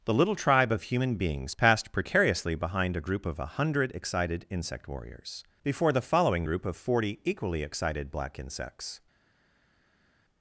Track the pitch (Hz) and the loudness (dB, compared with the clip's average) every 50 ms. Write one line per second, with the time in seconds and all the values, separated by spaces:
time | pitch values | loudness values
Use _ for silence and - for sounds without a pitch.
0 | _ - 107 120 170 208 208 - - 147 135 131 131 110 - - - - 127 123 | _ 2 4 4 4 4 2 0 2 4 6 6 6 4 2 -2 -2 -2 -2 0
1 | 131 131 117 90 95 82 76 69 65 67 - - 120 113 110 110 - - - 98 | 0 0 0 0 0 -2 -2 -2 -6 -8 -2 4 6 6 6 6 0 -4 -4 -4
2 | 92 - - 190 202 131 87 - - 87 82 78 85 85 92 95 92 90 87 85 | -4 2 2 4 4 4 2 0 0 -2 -2 0 -2 -2 0 0 0 0 0 -2
3 | 73 90 95 101 - 90 78 76 67 82 - - 143 160 143 143 131 131 - 92 | -2 -2 -2 -2 -2 -4 -4 -4 -8 -6 -2 -2 -2 0 0 0 -2 -2 -4 -8
4 | - - - 90 87 82 85 85 - _ 95 90 80 - 65 58 - - 69 64 | -8 -4 -2 0 0 0 -2 -4 -4 _ -6 -4 -4 -4 -8 -10 -10 -10 -10 -10
5 | 58 58 - - _ - - - - _ _ _ _ 143 135 - 170 156 131 131 | -10 -12 -14 -14 _ -14 -14 -14 -16 _ _ _ _ -4 -2 2 2 2 2 2
6 | - - - 170 175 135 95 85 82 76 82 90 - 95 85 - - - 123 120 | 0 2 2 4 4 4 4 2 2 0 -2 -2 -2 -6 -8 -6 -2 0 0 2
7 | 110 104 101 - _ 170 196 - - 92 85 78 73 73 - - 87 80 76 73 | 2 0 -4 -4 _ -4 -4 -2 -4 -4 -2 -2 -4 -6 -6 -4 -2 -2 -2 -2
8 | 71 69 - 78 67 69 - - 67 65 - - 62 60 _ - - - - - | -6 -6 -6 -6 -6 -6 -8 -12 -12 -12 -10 -10 -10 -10 _ -14 -14 -14 -14 -16
9 | _ _ _ _ _ _ _ _ _ _ _ _ _ _ _ _ _ _ _ _ | _ _ _ _ _ _ _ _ _ _ _ _ _ _ _ _ _ _ _ _
10 | _ _ _ _ _ _ _ _ | _ _ _ _ _ _ _ _